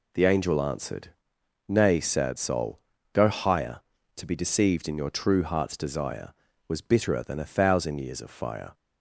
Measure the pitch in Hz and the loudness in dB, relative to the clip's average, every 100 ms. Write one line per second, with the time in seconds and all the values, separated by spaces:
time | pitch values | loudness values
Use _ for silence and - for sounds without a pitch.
0 | _ - 92 98 90 73 71 52 - 50 | _ 2 4 4 2 0 0 -4 -8 -10
1 | - _ _ _ _ _ - 101 104 85 | -12 _ _ _ _ _ -2 4 4 4
2 | - - 65 62 - 62 55 - _ _ | 0 -2 -2 -6 -4 -4 -4 -10 _ _
3 | _ - 107 - 98 87 60 58 _ _ | _ 4 4 4 0 0 -2 -10 _ _
4 | _ - 82 85 87 - 101 87 - 76 | _ -14 -6 -4 -2 2 2 2 -2 -4
5 | 71 - 101 95 78 80 67 - 73 76 | -6 -2 2 2 2 -2 -4 -6 -6 -4
6 | 69 53 50 _ _ _ _ 80 _ 117 | -6 -6 -14 _ _ _ _ -8 _ 2
7 | - 65 58 71 76 - 95 92 82 73 | 2 -4 -4 -8 -4 2 4 4 0 -6
8 | 65 64 60 - 60 53 50 _ _ _ | -8 -10 -14 -10 -10 -10 -14 _ _ _